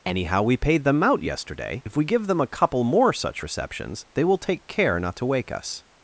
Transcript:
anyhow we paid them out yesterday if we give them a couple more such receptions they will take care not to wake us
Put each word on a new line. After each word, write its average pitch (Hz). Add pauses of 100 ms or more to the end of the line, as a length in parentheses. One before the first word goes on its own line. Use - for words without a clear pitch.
anyhow 92
we 120
paid 156
them 143
out 247
yesterday 76
if 110
we 151
give 214
them 180
a 127
couple 127
more 196
such -
receptions -
they 143
will 185
take -
care 117
not 90
to 123
wake 131
us - (180)